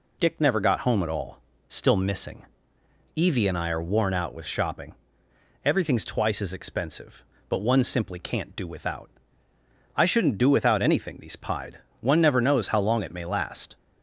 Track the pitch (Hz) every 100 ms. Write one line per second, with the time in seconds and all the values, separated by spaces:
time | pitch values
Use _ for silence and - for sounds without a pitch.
0 | _ _ 165 - 151 107 98 92 127 110
1 | 80 80 64 - _ _ _ - - 98
2 | 95 98 - - - _ _ _ _ _
3 | _ - 180 131 98 90 85 82 85 107
4 | 98 92 85 69 80 - 85 - 73 -
5 | _ _ _ _ _ _ 143 175 165 123
6 | - - 110 107 95 92 - 101 82 -
7 | - - _ _ _ 98 107 135 120 131
8 | 104 90 - 113 - - 87 80 90 69
9 | - _ _ _ _ _ _ _ _ -
10 | 175 240 175 98 127 131 123 104 120 147
11 | - - 80 - - 80 65 - _ _
12 | 117 160 160 127 120 139 98 110 101 113
13 | 87 87 85 98 76 - - - _ _